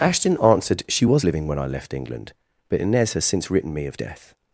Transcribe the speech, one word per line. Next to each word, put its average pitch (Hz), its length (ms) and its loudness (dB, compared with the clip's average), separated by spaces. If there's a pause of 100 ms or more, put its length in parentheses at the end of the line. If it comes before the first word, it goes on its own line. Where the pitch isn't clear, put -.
Ashton 180 420 2
answered, 98 460 4
"She - 160 2
was 123 220 4
living 78 240 0
when 73 120 -2
I 69 80 -4
left 67 260 -8
England, 58 400 -10 (360)
but 92 100 0
Inez 113 360 0
has 80 100 -2
since - 260 -2
written 85 220 0
me 73 140 -4
of 65 120 -10
death." - 380 -12 (180)